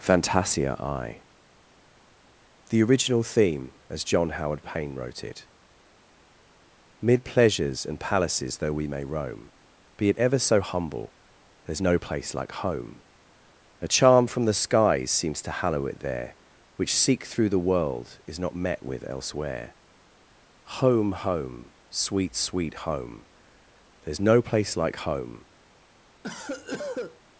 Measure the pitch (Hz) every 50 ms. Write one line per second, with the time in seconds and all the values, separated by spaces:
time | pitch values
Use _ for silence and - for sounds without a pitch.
0 | - - 92 87 82 - 95 92 95 - - 82 69 67 64 - - 71 71 65
1 | 62 58 - - - _ _ _ _ _ _ _ _ _ _ _ _ _ _ _
2 | _ _ _ _ _ _ _ _ _ _ _ _ _ - 113 110 110 110 131 135
3 | - 135 127 117 113 - - 120 104 90 78 69 65 64 - - _ _ 78 78
4 | - - - 87 87 82 76 80 78 73 76 71 - - - 85 76 71 67 65
5 | 62 62 60 - - 53 - - - - _ _ _ _ _ _ _ _ _ _
6 | _ _ _ _ _ _ _ _ _ _ _ _ _ _ _ _ _ _ _ _
7 | 107 117 123 123 - - - 127 120 110 - - 78 69 67 - - - 78 73
8 | - - 104 95 87 80 - - - 64 - - 80 76 76 76 76 73 71 69
9 | 69 67 78 76 73 62 55 52 57 60 _ _ _ _ _ _ _ _ _ -
10 | 107 101 95 - 120 127 135 131 - - 113 104 95 - - 90 87 76 - 58
11 | 55 - _ _ _ _ _ _ _ _ _ _ _ - 80 76 95 90 87 85
12 | - - 78 71 69 - - 69 65 - - - - 95 82 65 60 55 - -
13 | - _ _ _ _ _ _ _ _ _ _ _ _ _ _ _ 82 - - -
14 | 135 131 127 123 123 117 - 127 120 110 104 - - - - 110 110 98 78 67
15 | 64 - - - - 80 73 - - 78 76 - - 90 80 71 69 64 - -
16 | - 69 64 60 62 64 - _ _ _ _ _ _ _ _ - 95 - - -
17 | - - 131 - - - - - 113 104 98 92 87 92 92 90 80 71 64 60
18 | 60 - - - _ - 78 85 92 87 - 87 90 92 80 - - 65 65 58
19 | - - 67 67 65 - - 73 76 71 64 60 58 - - _ _ _ _ _
20 | _ _ _ _ _ _ _ _ _ _ _ _ _ - - - 139 131 123 113
21 | 104 101 95 90 - 95 90 82 69 64 60 60 60 - _ _ _ _ - -
22 | - - 104 98 95 80 - - - - - 90 85 76 - - - 78 76 69
23 | 62 58 58 53 - _ _ _ _ _ _ _ _ _ _ _ _ _ _ _
24 | - - 76 - 98 107 113 120 117 - - 107 101 - - 90 82 80 - -
25 | - 87 76 67 62 58 57 55 - _ _ _ _ _ _ _ _ _ _ _
26 | _ _ _ _ _ 214 - - - - 269 - - - 269 - 587 571 480 262
27 | 214 - - - _ _ _